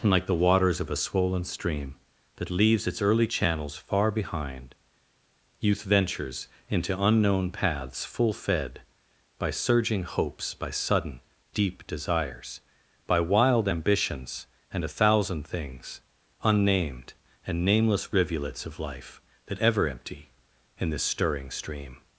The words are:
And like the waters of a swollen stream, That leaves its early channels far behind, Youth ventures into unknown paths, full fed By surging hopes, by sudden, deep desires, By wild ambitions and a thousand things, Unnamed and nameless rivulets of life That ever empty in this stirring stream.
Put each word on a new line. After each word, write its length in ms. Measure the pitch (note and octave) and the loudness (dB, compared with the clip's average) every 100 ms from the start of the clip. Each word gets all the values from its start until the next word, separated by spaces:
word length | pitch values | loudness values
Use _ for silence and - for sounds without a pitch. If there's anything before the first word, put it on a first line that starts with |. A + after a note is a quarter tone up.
And 80 | G#2+ | 4
like 160 | F#2 | 2
the 100 | F#2 | 2
waters 440 | E2+ F2+ F#2 F#2 F2 | 2 6 6 4 0
of 100 | D#2+ | -2
a 60 | |
swollen 480 | D2 - F#2+ F#2 F#2 | -4 -2 0 0 -2
stream, 520 | F2 - F2+ D2 C#2 - _ _ _ - | -4 -6 -4 -4 -6 -12 _ _ _ -10
That 120 | - | -6
leaves 380 | F2+ A2 A2 - | 2 4 4 0
its 160 | - | 0
early 240 | G2+ A2 A2+ | 2 2 0
channels 480 | - F2 D#2+ D2 | 0 0 0 -4
far 340 | - - G2 G#2+ | -8 -2 0 2
behind, 640 | G#2 F#2+ D#2+ C#2+ C2 B1+ - _ _ _ _ _ _ _ _ | 0 -4 -4 -4 -8 -14 -20 _ _ _ _ _ _ _ _
Youth 240 | G#2 G2+ | 0 0
ventures 640 | F#2+ G2+ F#2 - C#2 B1+ - - _ | 4 4 4 -4 -8 -8 -14 -20 _
into 300 | G2 E2 F#2 | -2 0 2
unknown 520 | G2+ A2 G#2 F#2+ F#2 | 4 4 4 2 0
paths, 520 | - F#2 D2 C2 - | 0 0 0 -6 -10
full 300 | - - A#2 | -10 -2 -2
fed 480 | G2+ - E2+ C2+ - - _ _ _ _ _ | -2 -2 -2 -2 -10 -20 _ _ _ _ _
By 140 | E2+ | -4
surging 520 | - - A#2+ A2 G#2 | -2 0 2 2 -2
hopes, 520 | F2 - D#2 - - | -2 -2 -2 -4 -12
by 160 | - D2 | -8 -8
sudden, 500 | - - G2 D#2+ B1+ _ _ _ | -6 0 0 0 -12 _ _ _
deep 320 | - G2 - | -2 -2 -2
desires, 760 | - D#2+ - E2 C#2+ - - - _ _ _ _ | -10 -8 -2 -2 -2 -8 -16 -18 _ _ _ _
By 140 | - F2 | 0 0
wild 500 | E2+ G#2 B2+ A#2+ G2+ | 4 4 4 4 2
ambitions 760 | E2 F2+ G2+ - C#2 C2 - - _ _ | 0 2 0 0 -6 -10 -12 -14 _ _
and 140 | F#2 D#2+ | -4 -4
a 80 | |
thousand 520 | - G#2+ G#2+ G2 E2 D2+ | 2 4 4 2 -4 -4
things, 540 | F2 C#2+ B1+ - - _ _ _ _ | -6 -6 -10 -14 -16 _ _ _ _
Unnamed 720 | A2 G#2 G2+ G2 D#2+ C2 - - _ _ - | 2 4 6 4 0 -6 -14 -20 _ _ -4
and 200 | F2 F2+ | 0 4
nameless 480 | G#2+ A2+ G2+ - | 4 4 0 2
rivulets 520 | G2 E2 E2 C#2+ - E2 | 2 2 0 -4 -6 -10
of 140 | - | -8
life 420 | D2+ C2 - - _ _ - | -8 -8 -14 -20 _ _ -10
That 120 | G2+ | 2
ever 280 | A2+ G#2+ D#2 | 2 4 0
empty 440 | B1+ - D2 - _ _ _ _ _ | -2 -10 -12 -16 _ _ _ _ _
in 140 | E2+ | -2
this 120 | D2+ | 0
stirring 480 | - - F2 C#2+ C2+ | -4 0 0 0 -6
stream. 480 | - - D2 C2+ B1+ _ | -10 -8 -8 -10 -14 _